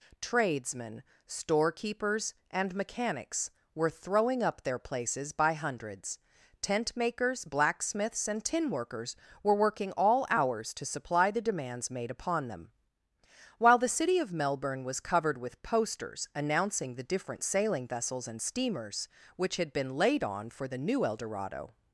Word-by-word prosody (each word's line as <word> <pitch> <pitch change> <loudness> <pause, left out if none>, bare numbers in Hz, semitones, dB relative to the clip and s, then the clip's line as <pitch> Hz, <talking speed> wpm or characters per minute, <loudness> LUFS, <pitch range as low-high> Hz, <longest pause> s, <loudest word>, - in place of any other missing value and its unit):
Tradesmen, 135 - 0 0.2
storekeepers, 210 +7 0 0.2
and 190 0 -1
mechanics 225 +4 -2 0.2
were 160 0 +2
throwing 215 +10 +2
up 210 - 0
their 125 -2 -2
places 130 +3 -3
by 155 +1 +4
hundreds. 120 - -6 0.4
Tent 210 +4 0
makers, 245 0 0
blacksmiths, 170 +10 +1
and 210 +1 -3
tin 320 0 +1
workers 120 - -5 0.3
were 205 0 +6
working 210 -1 +2
all 220 +9 +5
hours 115 -4 +2
to 145 - -9
supply 175 +6 +3
the 235 +3 -1
demands 130 - -3
made 125 -1 -6
upon 145 +3 -2
them, 85 -8 -12 0.9
while 235 +2 +10
the 250 +1 +2
city 340 +8 +4
of 315 - -1
Melbourne 140 -3 -1
was 130 +1 -3
covered 160 -6 +2
with 125 -1 -10
posters 225 -2 -1
announcing 150 -1 0
the 130 - -8
different 185 +8 -4
sailing 195 - +1
vessels 125 +1 -3
and 115 -1 -9
steamers 180 - -2 0.3
which 185 +1 -1
had 170 -6 -2
been 135 -2 -1
laid 245 - +3
on 105 +3 -4
for 135 +3 -8
the 130 -1 -6
new 240 - +1
El - - 0
Dorado. 105 -5 -7
160 Hz, 150 wpm, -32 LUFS, 125-215 Hz, 0.9 s, while